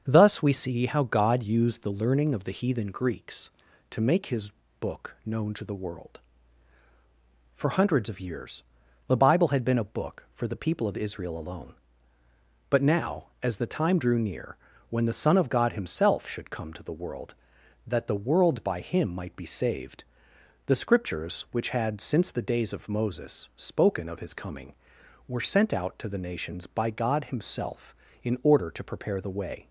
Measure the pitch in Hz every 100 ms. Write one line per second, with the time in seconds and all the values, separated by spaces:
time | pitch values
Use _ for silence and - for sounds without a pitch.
0 | - 147 202 - 147 139 131 120 120 151
1 | 123 113 104 123 104 113 117 113 104 101
2 | 113 139 151 113 92 - 123 120 101 -
3 | 127 87 - - - _ _ _ _ -
4 | 113 175 - 117 104 _ _ _ 101 82
5 | - - 110 110 107 104 101 101 92 82
6 | - - _ _ _ _ _ _ _ _
7 | _ _ _ _ _ _ 139 - 196 135
8 | 107 95 92 73 64 - _ _ _ _
9 | - 123 135 175 175 135 120 123 104 -
10 | 82 - _ - 117 110 160 165 107 101
11 | 104 - 90 82 80 90 64 - _ _
12 | _ _ _ _ _ _ _ 139 139 165
13 | 80 78 - _ 127 113 123 - 160 185
14 | 123 120 107 73 - - _ - _ 117
15 | 117 - 151 190 139 123 117 113 90 -
16 | 208 - - - 82 - 80 80 - 80
17 | 85 69 65 - _ _ _ _ - 120
18 | - 104 107 170 175 135 - 90 - 185
19 | 117 90 90 - 87 - 123 80 64 -
20 | - _ _ _ - _ - 131 - 233
21 | - 78 80 - - 120 - 123 113 107
22 | - 156 180 - 107 120 110 101 - 107
23 | 110 82 - - - - - - 190 147
24 | 82 85 - - 98 71 65 - _ -
25 | - - - 123 - 196 214 101 92 -
26 | 107 95 90 87 - 92 - - 113 110
27 | 117 147 - 123 - - - - - -
28 | - - 123 - 151 147 82 - - 98
29 | - 98 98 95 87 62 -